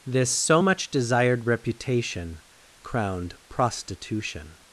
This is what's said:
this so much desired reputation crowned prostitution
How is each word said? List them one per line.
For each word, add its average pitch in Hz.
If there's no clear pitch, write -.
this 127
so 160
much 190
desired 123
reputation 113
crowned 95
prostitution 101